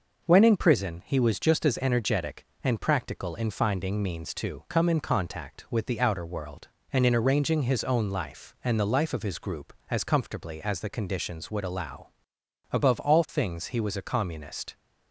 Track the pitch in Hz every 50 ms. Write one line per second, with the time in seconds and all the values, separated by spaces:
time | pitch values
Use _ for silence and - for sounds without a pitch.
0 | _ _ _ _ _ - 170 196 220 233 214 - - 175 139 95 95 87 82 82
1 | - - 139 131 123 117 104 - - 156 160 - - 147 - - 131 131 123 123
2 | 104 - 113 92 78 73 - - _ _ _ _ - 135 117 - - - 151 127
3 | - - 101 _ - 87 80 - 113 110 - - 117 107 101 92 87 92 101 104
4 | 101 92 85 82 80 - - - - 95 76 69 - _ - 165 170 175 165 156
5 | - - 135 104 87 82 - 90 73 - _ - - _ 120 113 107 - 123 98
6 | 123 117 98 85 85 85 87 80 73 73 71 - - - _ _ _ _ - 135
7 | 127 123 123 117 110 131 139 147 143 - 160 156 131 117 131 117 - 131 127 120
8 | 110 98 98 92 78 76 - - - - _ _ - 123 117 110 104 101 117 139
9 | 160 - - 107 107 101 87 - - 101 85 76 71 - - _ _ - 120 110
10 | - - 156 139 120 - - - - 85 80 - - 107 101 - - 101 - -
11 | 104 90 95 87 - - 85 82 - - 107 104 95 90 90 92 82 71 - -
12 | - - _ _ _ _ _ _ _ _ _ _ _ _ - 113 123 135 123 -
13 | - 143 151 165 160 - - 156 120 92 85 85 - - - 117 107 104 98 101
14 | - - - 117 101 90 82 78 73 - - - - - - _ _ _ _ _
15 | _ _